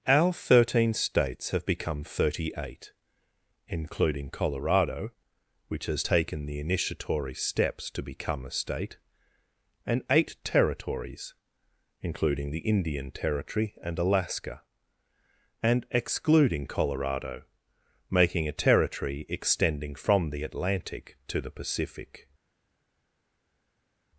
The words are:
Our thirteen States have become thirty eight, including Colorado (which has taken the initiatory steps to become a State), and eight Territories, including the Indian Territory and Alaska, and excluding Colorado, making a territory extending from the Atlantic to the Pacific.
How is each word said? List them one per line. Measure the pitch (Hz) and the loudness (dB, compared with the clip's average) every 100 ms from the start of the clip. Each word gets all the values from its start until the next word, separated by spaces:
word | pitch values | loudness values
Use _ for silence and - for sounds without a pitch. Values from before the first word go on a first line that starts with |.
| - | 4
Our | 139 175 | 4 4
thirteen | 175 - 123 117 117 113 | 0 6 6 8 4 2
States | 110 - - 67 - - | 0 0 0 0 -4 -4
have | 90 | -2
become | - 87 - 76 | 0 -2 -2 -4
thirty | 73 - 78 - 80 - | -4 0 0 0 -4 -4
eight, | 69 57 - _ _ _ _ _ _ _ _ | -8 -10 -20 _ _ _ _ _ _ _ _
including | 82 78 - 82 69 69 | -4 -4 0 0 0 -6
Colorado | - 85 69 73 95 78 67 107 _ _ _ _ _ _ | -2 -2 0 2 4 2 -2 -8 _ _ _ _ _ _
(which | 80 | -6
has | - 76 | -2 -4
taken | - 87 78 80 73 | 2 2 2 -4 -6
the | 73 | -6
initiatory | 76 92 - - - 78 67 | -2 -2 -2 -8 -2 -2 -2
steps | 64 - - 82 - - | -6 -4 0 -2 -2 -10
to | - | -8
become | 71 76 - 71 65 | -8 -8 -6 -4 -6
a | |
State), | - - 71 101 - _ _ _ _ _ _ _ _ | -8 -4 -4 -6 -10 _ _ _ _ _ _ _ _
and | - 117 - | -2 -2 2
eight | 147 165 - | 2 2 -8
Territories, | - 151 87 71 - 65 62 - - _ _ _ _ _ _ _ | 0 2 2 0 -4 -6 -6 -10 -14 _ _ _ _ _ _ _
including | 87 78 78 69 71 | -6 0 0 0 -2
the | 78 | -2
Indian | - 104 82 71 69 | 0 0 0 -4 -6
Territory | - 80 73 - 110 107 - | -4 -2 -2 -4 -4 -4 -6
and | 85 85 | -6 0
Alaska, | 90 98 90 - 69 60 _ _ _ _ _ _ _ _ _ _ | 2 2 0 -8 -8 -12 _ _ _ _ _ _ _ _ _ _
and | 113 123 - | 2 2 2
excluding | 123 - - - 156 135 78 69 | -2 -2 -4 4 6 6 2 -2
Colorado, | - 76 67 67 67 67 64 - _ _ _ _ _ _ | 0 0 0 -2 -2 -4 -10 -14 _ _ _ _ _ _
making | 90 90 - 76 | 4 4 2 -2
a | - | 0
territory | 135 107 78 - 71 69 76 | 4 4 4 -2 -4 -4 -6
extending | 87 - - 87 73 73 69 | -6 -2 2 2 0 -6 -4
from | - 101 80 | 2 4 2
the | 71 | -4
Atlantic | 71 71 90 98 - 60 - _ - | -6 -4 -2 -2 -4 -12 -12 _ -6
to | 80 | -6
the | 65 | -6
Pacific. | - - - 76 - - - _ _ _ _ _ _ _ _ _ _ _ _ _ _ _ _ _ _ _ | -8 -6 -4 -4 -6 -14 -18 _ _ _ _ _ _ _ _ _ _ _ _ _ _ _ _ _ _ _